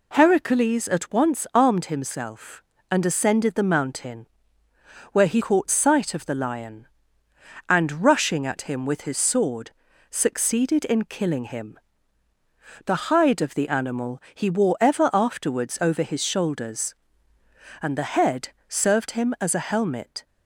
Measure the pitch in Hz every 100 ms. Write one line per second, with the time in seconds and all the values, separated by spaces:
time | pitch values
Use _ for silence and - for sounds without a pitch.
0 | _ - 320 349 - 247 226 233 - 175
1 | - 208 330 269 - 226 262 196 - 147
2 | 131 - 117 110 - - _ _ _ 185
3 | 175 - 214 220 220 208 196 160 131 -
4 | 127 117 113 _ _ _ _ _ _ -
5 | - 196 190 233 - 196 - - 277 294
6 | - 165 - 139 127 120 113 110 120 _
7 | _ _ _ _ - - - 180 156 151
8 | 233 294 - 156 135 - - 135 131 147
9 | - 131 - - 175 117 117 _ _ _
10 | _ - - - - 226 254 311 - 226
11 | 208 - 190 139 117 120 107 - _ _
12 | _ _ _ _ _ _ - - - 180
13 | - 330 311 220 147 - 143 139 131 123
14 | 123 123 - - 202 180 196 - 247 294
15 | - 196 233 - 160 127 120 - 170 160
16 | 160 143 - 196 165 139 113 113 - -
17 | _ _ _ _ _ _ - - 156 139
18 | 139 - 330 127 - _ _ - 202 214
19 | - 233 240 247 175 180 - 214 208 123
20 | - - _ _